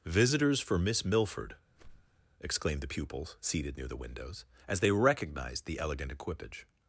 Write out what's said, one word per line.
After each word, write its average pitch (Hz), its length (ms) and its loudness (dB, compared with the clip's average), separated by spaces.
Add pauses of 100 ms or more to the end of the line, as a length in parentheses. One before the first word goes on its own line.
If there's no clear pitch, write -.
"Visitors 131 540 6
for 92 200 2
Miss 101 260 2
Milford!" 98 520 0 (840)
exclaimed 73 420 0
the 71 40 -6
pupils 69 540 -6
seated 71 380 -2
near 65 100 -6
the 64 80 -6
windows, 62 500 -10 (220)
as 95 140 -2
they 101 100 6
recognized 78 760 2
the 80 120 -4
elegant 73 320 -4
equipage. - 540 -8 (240)